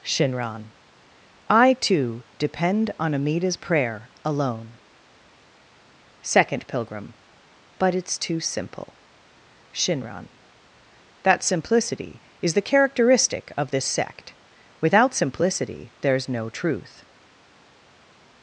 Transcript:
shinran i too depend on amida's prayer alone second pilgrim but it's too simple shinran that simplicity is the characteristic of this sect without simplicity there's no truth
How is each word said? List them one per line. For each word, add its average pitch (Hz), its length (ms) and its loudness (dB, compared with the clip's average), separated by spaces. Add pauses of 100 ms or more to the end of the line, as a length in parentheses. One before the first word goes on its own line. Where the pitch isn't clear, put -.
shinran 120 640 -2 (760)
i 247 260 6
too 127 500 0 (140)
depend 190 640 0
on 160 140 0
amida's 156 440 0
prayer 117 520 -2 (160)
alone 123 480 -2 (1500)
second - 460 2
pilgrim 113 460 -6 (640)
but 185 180 2
it's - 220 -4
too 165 220 -4
simple - 560 -8 (800)
shinran 113 540 -6 (960)
that 190 200 4
simplicity 170 800 -2 (200)
is 165 140 0
the 202 60 2
characteristic 262 960 2
of - 160 -2
this 135 140 0
sect - 500 -6 (460)
without 214 340 4
simplicity 123 880 -2
there's 135 280 0
no 113 200 -4
truth 113 600 -6 (1400)